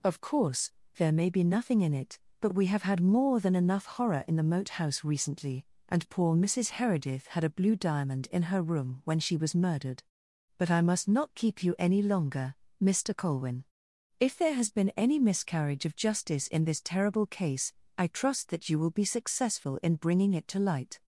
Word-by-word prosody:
Of 190 -4 0
course, 245 - 0 0.2
there 165 -3 +2
may 165 +3 +3
be 185 0 +1
nothing 220 +6 +3
in 160 -5 +1
it, 135 -1 -6 0.2
but 210 -4 0
we 195 0 +4
have 205 +2 +1
had 195 -1 +1
more 240 +7 +5
than 190 -3 +2
enough 185 +2 +2
horror 220 - -1
in 165 - +1
the 160 0 +2
moat 185 +4 0
house 155 -3 -1
recently, 145 -2 -3 0.3
and 170 -2 -1
poor 170 -3 +2
Missus 205 +6 +2
Heredith 145 - -2
had 170 -1 -3
a 160 - +1
blue 195 +7 +2
diamond 140 -8 -2
in 175 -1 0
her 190 -1 +1
room 140 -5 -4
when 160 0 0
she 165 +2 0
was 155 -1 -1
murdered. 155 -8 -1 0.6
But 180 -1 0
I 170 0 +5
must 180 +3 +2
not 270 +9 +2
keep 225 -4 -2
you 175 -1 +2
any 180 +3 +3
longer, 140 -10 -1 0.2
Mister 195 +2 +2
Colwyn. 130 -9 -3 0.6
If 255 +2 +1
there 320 -4 +2
has 235 -4 +1
been 200 -2 +2
any 265 +8 +3
miscarriage 160 - +1
of 160 -2 -4
justice 195 -10 -1
in 160 -1 0
this 160 -2 -1
terrible 205 +3 0
case 150 -8 -2 0.2
I 180 -1 +1
trust 265 - -1
that 170 +1 -5
you 155 -1 +2
will 165 +1 0
be 205 +4 0
successful 210 - -1
in 170 -1 +2
bringing 180 +5 +3
it 165 -1 -3
to 195 - -4
light." 175 -10 -2
175 Hz, 200 wpm, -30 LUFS, 155-200 Hz, 0.6 s, more